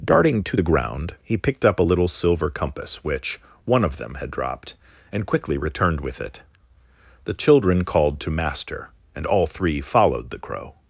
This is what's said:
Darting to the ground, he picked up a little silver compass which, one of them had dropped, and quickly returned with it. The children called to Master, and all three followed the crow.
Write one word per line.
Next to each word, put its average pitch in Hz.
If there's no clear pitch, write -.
Darting 139
to -
the 90
ground, 71
he 113
picked -
up 101
a 92
little 87
silver 85
compass -
which, -
one 123
of 73
them 58
had 65
dropped, -
and 95
quickly 85
returned 78
with 65
it. -
The -
children 95
called 73
to -
Master, 78
and -
all 95
three 78
followed 67
the -
crow. -